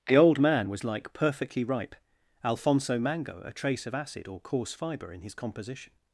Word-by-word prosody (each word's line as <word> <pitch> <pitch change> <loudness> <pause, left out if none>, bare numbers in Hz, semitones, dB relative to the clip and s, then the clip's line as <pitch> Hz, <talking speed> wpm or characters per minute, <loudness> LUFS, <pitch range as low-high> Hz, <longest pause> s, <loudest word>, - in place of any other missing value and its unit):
The 130 - +8
old 160 -2 +10
man 140 -8 +5
was 100 +3 -6
like 110 -3 -5
perfectly 135 -4 0
ripe 130 -2 -3 0.5
Alfonso 130 +2 +2
mango 140 +3 -3
a - - -10
trace 140 -5 -2
of - - -7
acid 150 +1 -6
or 95 -2 -11
coarse 120 +3 -3
fibre 160 - -7
in 90 - -15
his 105 -1 -12
composition. 120 +3 -9
130 Hz, 185 wpm, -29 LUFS, 115-145 Hz, 0.5 s, old